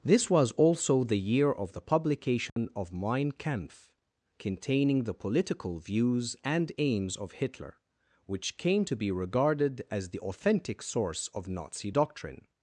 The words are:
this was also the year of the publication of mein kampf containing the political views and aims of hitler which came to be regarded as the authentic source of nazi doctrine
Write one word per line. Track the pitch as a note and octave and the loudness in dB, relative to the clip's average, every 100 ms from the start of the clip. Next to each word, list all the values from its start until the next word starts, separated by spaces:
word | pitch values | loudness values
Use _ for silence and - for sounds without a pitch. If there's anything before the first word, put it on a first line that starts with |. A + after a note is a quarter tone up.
this | B2+ A3 - | 6 4 6
was | F3 B2 | 4 4
also | - D#3+ E3 - C3 | 6 4 6 2 2
the | A#2 G#2 | 4 0
year | G2 B2+ C#3+ | 2 2 2
of | - F#2+ | 0 -6
the | - | -10
publication | - D#3+ D#3+ C#3+ - B2 - - A#2 | 0 0 2 -2 0 -2 -2 -4 -4
of | - F#2 | -4 -6
mein | F2+ G2+ B2+ C#3+ | -4 -2 0 -2
kampf | - D#3+ B2 D#2+ - _ _ _ _ _ _ | -4 -4 -4 -6 -14 _ _ _ _ _ _
containing | G#2 F#2+ - C3+ C#3 C3+ | -6 -4 0 2 4 2
the | A2 | 0
political | - G2+ C3+ F#3+ - F#2 E2+ | -4 -2 0 0 -4 -4 -6
views | D#2+ G#2 A#2+ B2 A#2+ - | -2 2 2 2 -2 -6
and | C3 E3 E3 - | -2 -2 -2 0
aims | C#3+ G#2+ F#2+ F#2 | 0 0 -2 -6
of | G2 | -10
hitler | - C3 - C#2 _ _ _ _ _ | -4 -6 -6 -16 _ _ _ _ _
which | - F#2+ - - | -8 -6 -6 -4
came | E3+ G3+ | 0 2
to | G3 A2+ | 0 0
be | G2+ | 0
regarded | F#2 F#2 A#2+ D3 D3 C#3+ B2 - | -2 -2 2 2 2 0 -2 -6
as | G#2+ F#2 | -6 -4
the | - | -8
authentic | F#2+ F#2 G3+ G#3+ - - | -8 -2 2 2 0 -8
source | - B2 F#2 D#2+ - | -4 -2 -2 -4 -8
of | - F2+ | -10 -6
nazi | F2+ D#2 - G2+ | -8 -8 -8 -2
doctrine | A2 D3 - D#2 C2+ _ _ | 0 0 -2 -14 -14 _ _